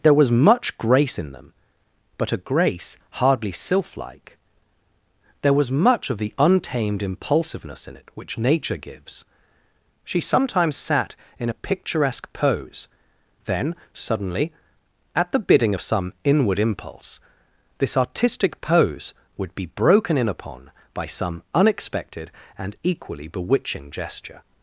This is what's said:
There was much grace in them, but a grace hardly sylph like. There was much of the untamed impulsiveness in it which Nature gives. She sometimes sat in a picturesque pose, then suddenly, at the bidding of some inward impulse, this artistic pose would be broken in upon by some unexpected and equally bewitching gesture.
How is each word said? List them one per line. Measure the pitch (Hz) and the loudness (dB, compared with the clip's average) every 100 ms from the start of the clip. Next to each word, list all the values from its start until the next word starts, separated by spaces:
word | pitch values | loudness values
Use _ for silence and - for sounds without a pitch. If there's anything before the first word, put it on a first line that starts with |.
There | 156 | 6
was | 147 127 | 6 6
much | 120 160 254 - - | 6 6 4 0 -4
grace | 113 131 147 - | 2 4 2 -2
in | 76 | -8
them, | 65 - _ _ _ _ _ _ - | -12 -20 _ _ _ _ _ _ -6
but | 107 | -4
a | 98 | -4
grace | - 139 180 87 - - _ | -2 0 0 -2 -12 -16 _
hardly | - 127 127 107 | 2 2 2 -2
sylph | 87 - 190 - | -4 -2 -2 -2
like. | - 62 64 - _ _ _ _ _ _ _ _ _ _ _ | -12 -12 -14 -20 _ _ _ _ _ _ _ _ _ _ _
There | 143 | 2
was | 139 127 | 2 2
much | 135 208 247 - | 2 2 2 -2
of | 104 | -4
the | 110 - | -4 2
untamed | 151 185 - 123 107 101 | 4 4 2 -2 -2 -2
impulsiveness | 98 92 - 156 160 - 78 71 - | -4 -6 0 0 0 -8 -10 -12 -14
in | |
it | 67 - | -16 -16
which | - 92 - | -16 -10 -2
Nature | 117 160 - 82 | 2 2 0 -6
gives. | 73 67 - - - _ _ _ _ _ _ _ | -8 -14 -14 -16 -18 _ _ _ _ _ _ _
She | - 180 | -4 -4
sometimes | - - 269 185 170 143 | 0 0 2 2 0 -2
sat | - 143 101 - - _ | -2 -2 -2 -10 -20 _
in | 117 | -6
a | - | -4
picturesque | - - - 160 139 - - | -6 -6 -4 -2 -2 -2 -10
pose, | - 143 90 65 - - _ _ _ _ _ - | 0 0 0 -6 -12 -14 _ _ _ _ _ -4
then | 90 135 170 - | -2 -2 -6 -16
suddenly, | - - 110 95 90 160 _ _ _ _ _ _ | -14 -4 -2 -2 -2 -4 _ _ _ _ _ _
at | - 180 | -4 0
the | 269 | -2
bidding | 190 147 113 | 4 4 6
of | 98 | 0
some | - 104 90 - | 0 -2 -2 -2
inward | 143 147 113 92 | 2 4 4 2
impulse, | 110 101 - 62 - - _ _ _ _ _ _ | 0 -2 -8 -12 -14 -14 _ _ _ _ _ _
this | 135 139 | 0 0
artistic | 127 - 240 - 185 - | 0 0 0 2 -2 -2
pose | - 170 95 71 - _ _ - | 2 4 4 0 -8 _ _ -8
would | 92 | -8
be | - 87 | -6 -8
broken | - 120 208 - 147 | 0 4 4 4 0
in | 113 | 0
upon | 92 - 64 69 _ _ | -2 -10 -14 -18 _ _
by | - 80 | -8 -4
some | - 90 85 _ | -2 -2 -4 _
unexpected | 156 214 - - 95 - - - - - - | 2 2 2 -4 -4 -8 -12 -12 -16 -20 -8
and | 95 - | -8 -4
equally | 185 175 - 76 78 | -4 -4 -8 -10 -8
bewitching | 92 90 131 - 76 73 | -8 0 0 0 -10 -10
gesture. | 90 82 - - - _ _ | -10 -8 -8 -12 -20 _ _